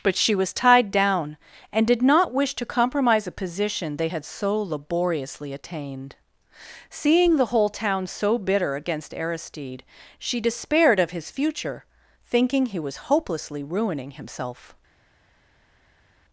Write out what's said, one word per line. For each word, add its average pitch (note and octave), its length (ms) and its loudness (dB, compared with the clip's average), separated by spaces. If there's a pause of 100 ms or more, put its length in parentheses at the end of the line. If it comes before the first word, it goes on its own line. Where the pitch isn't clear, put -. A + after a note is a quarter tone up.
But F#3+ 120 2
she - 180 0
was F#3+ 200 0
tied B3 400 4
down, F#3+ 460 0 (340)
and A3 140 2
did A#3 160 2
not C#4+ 320 4
wish C4+ 220 0
to A#3 100 -6
compromise B3 600 2
a E3 40 -8
position F3 680 -4
they E3 100 0
had D#3+ 200 -4
so G#3 360 -2
laboriously D#3 920 -4
attained. C#3 640 -10 (720)
Seeing E4+ 480 4
the B3+ 100 4
whole G#3+ 220 4
town G3 380 -2
so G#3+ 320 0
bitter F#3 360 0
against D3+ 380 -6
Aristide, D#3+ 680 -8 (360)
she - 200 -4
despaired A#3 600 2
of E3+ 120 2
his E3+ 200 -8
future, F3 540 -4 (400)
thinking B3+ 420 2
he G3 120 -4
was D3 180 -6
hopelessly D#3+ 680 -2
ruining D3+ 480 -4
himself. - 680 -10 (1600)